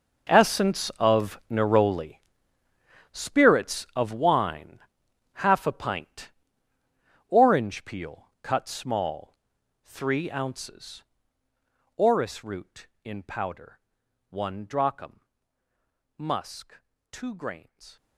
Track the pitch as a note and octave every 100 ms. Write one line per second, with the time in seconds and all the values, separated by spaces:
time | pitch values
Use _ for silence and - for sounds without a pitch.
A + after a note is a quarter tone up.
0 | _ _ - F#3+ - - G3 - - -
1 | A2 A2 G#2 - _ A2 G#2+ A2 G#2 F2+
2 | D#2 - _ _ _ _ _ _ _ -
3 | _ - - C#4+ C#4 C3+ - - - B2+
4 | A2+ A2+ E3 D3 G2 D2+ D#2 - _ _
5 | _ _ _ - G3 F#3+ - - - F#2
6 | D2+ - - _ _ _ _ _ _ _
7 | _ _ _ G#3 B3+ E3+ G#2 - - G2+
8 | D#2 - _ _ - B2+ - - C3 G#2+
9 | E2+ D#2 - _ _ _ _ _ _ -
10 | C3+ C3+ E3+ C#3 C3+ B2+ - - - -
11 | _ _ _ _ _ _ _ _ _ -
12 | G#3+ A3 A#2 - A2 F#2 - - - _
13 | A2 G#2 - - F#2+ E2+ - _ _ _
14 | _ _ _ G2 G2+ F#2+ G#2 C#3 C#3 -
15 | D#2+ _ _ _ _ _ _ _ _ _
16 | _ - D3+ A#2 - - - - _ _
17 | _ - B3+ G3 C#3 E2+ _ _ - -
18 | _